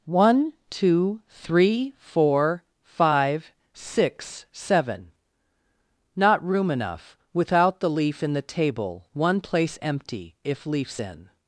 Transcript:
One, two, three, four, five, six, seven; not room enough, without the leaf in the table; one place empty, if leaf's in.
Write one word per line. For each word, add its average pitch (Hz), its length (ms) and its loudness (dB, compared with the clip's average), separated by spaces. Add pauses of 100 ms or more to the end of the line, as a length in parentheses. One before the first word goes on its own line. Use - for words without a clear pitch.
One, 233 480 4 (160)
two, 185 600 0
three, 214 680 0
four, 151 640 0 (200)
five, 151 680 0 (220)
six, - 760 -4
seven; 113 600 -2 (1040)
not 196 280 2
room 185 280 0
enough, 104 460 -6 (160)
without 175 460 2
the 180 100 -2
leaf 151 340 -2
in 147 100 -2
the 143 80 -2
table; 113 720 -4
one 175 280 0
place 165 400 -2
empty, 123 600 -8
if 139 220 -6
leaf's 147 360 -6
in. 92 300 -12 (180)